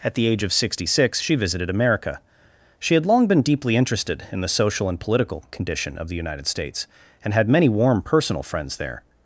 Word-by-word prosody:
At - - -3
the 120 -3 +1
age 110 -2 0
of 100 - -3
sixty - - +1
six - - +3
she 160 - +1
visited 90 - -2
America. 110 +1 0 0.6
She 165 - +2
had 160 0 +3
long 235 +4 +5
been 180 -10 +4
deeply 135 -5 +1
interested 120 -4 0
in 95 - -5
the 95 - -4
social 100 +2 +1
and 85 - -5
political - - -2
condition 70 -2 -5
of 85 - -9
the 90 - -8
United 80 -5 -8
States, - - -3 0.4
and 105 - -3
had 110 -1 +3
many 150 +4 +5
warm 115 0 +2
personal 155 +6 0
friends 70 -3 -7
there. - - -9
110 Hz, 210 wpm, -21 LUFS, 90-135 Hz, 0.6 s, long